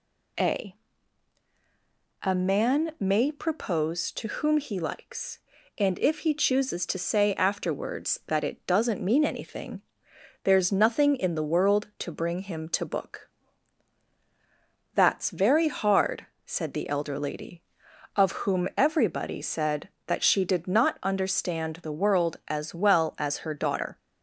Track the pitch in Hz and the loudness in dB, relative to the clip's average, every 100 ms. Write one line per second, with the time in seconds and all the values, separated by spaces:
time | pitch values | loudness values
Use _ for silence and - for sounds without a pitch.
0 | _ _ _ - 175 - 196 - _ _ | _ _ _ -2 -2 -2 -6 -16 _ _
1 | _ _ _ _ _ _ _ _ _ _ | _ _ _ _ _ _ _ _ _ _
2 | _ _ 196 185 185 196 233 285 320 - | _ _ -2 0 2 2 2 2 -2 -2
3 | 190 202 277 - - 311 - 165 156 170 | 0 2 2 0 -4 -4 -2 0 0 -2
4 | - - 208 - 302 302 - 190 156 - | -8 -8 -8 -2 0 0 0 -4 -4 -6
5 | _ - - - _ _ _ - 196 180 | _ -12 -12 -14 _ _ _ 0 0 4
6 | 294 311 320 302 - 262 269 180 - 175 | 2 2 -2 0 0 0 0 -4 -4 -6
7 | - 214 208 - 185 208 180 147 - 85 | -2 2 2 2 0 0 -4 -2 -4 -4
8 | - - - 151 147 - - 185 233 202 | -4 -6 -2 -2 -2 -6 0 2 2 -2
9 | 180 269 277 - - - - 196 _ _ | 2 4 2 -2 -8 -8 -8 -10 _ _
10 | _ - - _ - 190 180 190 220 226 | _ -20 -20 _ 4 4 4 2 2 4
11 | 285 285 180 160 151 170 196 208 208 _ | 2 4 0 0 0 2 4 2 -2 _
12 | - 151 170 175 190 160 160 - 165 - | -10 -4 -4 -4 -6 -8 -6 -4 -2 -4
13 | - - - _ _ _ _ _ _ _ | -6 -16 -18 _ _ _ _ _ _ _
14 | _ _ _ _ _ _ _ _ _ 202 | _ _ _ _ _ _ _ _ _ 4
15 | 175 - - 165 202 302 320 - 208 190 | 4 4 -10 0 2 4 0 0 2 4
16 | - - - _ - - 160 151 - 147 | 2 -4 -14 _ -12 -6 -4 -4 -4 -4
17 | 143 143 143 - - 175 _ _ - - | -4 -4 -4 -6 -10 -14 _ _ -20 -20
18 | - - 190 - - 185 175 - 294 320 | -6 2 2 2 0 0 0 2 2 4
19 | 202 147 - - - - 151 147 - _ | 0 0 -4 -6 -6 -2 -2 -2 -6 _
20 | - 175 - 202 180 180 180 202 285 - | -4 0 2 0 0 -2 0 2 2 -2
21 | 190 190 190 - - 165 160 160 160 151 | -4 -2 -2 -4 -4 -4 -4 -6 -8 -2
22 | 202 190 170 - - 151 151 170 208 175 | 2 2 2 -2 -6 -4 -4 0 4 4
23 | 160 - 147 - 160 147 151 139 - - | 2 -2 -4 -4 -6 -2 -2 -2 -6 -10
24 | _ _ | _ _